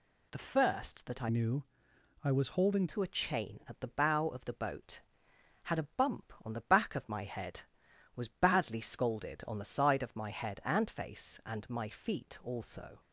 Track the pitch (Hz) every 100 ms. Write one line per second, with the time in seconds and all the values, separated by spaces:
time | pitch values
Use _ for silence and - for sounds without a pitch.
0 | _ _ _ - - 269 233 - - -
1 | - 123 117 117 113 135 - _ _ _
2 | _ _ 143 131 135 - 196 196 180 -
3 | 185 - - 123 95 101 - - 120 -
4 | 151 151 156 - - - 107 73 - -
5 | _ _ _ _ _ _ - 160 147 -
6 | 269 196 - - 110 110 - 196 208 131
7 | - 107 98 - 90 - - _ _ -
8 | - - 117 _ 180 190 - 113 - -
9 | 120 110 80 69 - 107 101 - 143 139
10 | 120 110 107 101 110 101 - 170 226 -
11 | - - - - - 214 - 120 107 -
12 | - 196 - - 120 120 - - 104 98
13 | _